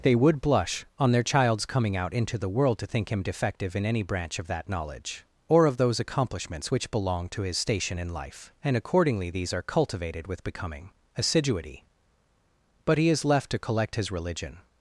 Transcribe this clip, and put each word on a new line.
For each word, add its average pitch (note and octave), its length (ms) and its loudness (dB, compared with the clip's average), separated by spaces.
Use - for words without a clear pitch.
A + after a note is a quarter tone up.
They C3 140 6
would C#3 260 4
blush, A#2+ 440 0
on C3 140 4
their A#2+ 120 4
child's A#2 440 2
coming A2 280 0
out F2+ 180 -2
into A2 260 -2
the F#2+ 100 -2
world, A#2+ 300 2
to G2+ 80 -6
think G#2+ 240 -2
him G#2 100 0
defective G2 540 -4
in G2+ 100 0
any A2+ 160 0
branch F2+ 380 -4
of F2 80 -10
that E2+ 220 -6
knowledge, D#2 560 -8
or D#3+ 200 6
of B2+ 100 0
those B2 220 2
accomplishments A2+ 760 -4
which - 200 -2
belong F2+ 380 -2
to - 120 -6
his F#2 160 -2
station F#2 420 -2
in F2 160 -6
life, - 400 -12
and C3 140 2
accordingly A2+ 540 2
these F2+ 240 -4
are F2+ 80 -4
cultivated E2+ 640 -2
with F#2 160 -6
becoming - 480 -8
assiduity. A2+ 680 0
But D#3 140 4
he D#3+ 100 4
is D3+ 160 2
left C#3+ 240 4
to A#2 100 -2
collect A2 360 -2
his G#2 160 -2
religion E2+ 480 -6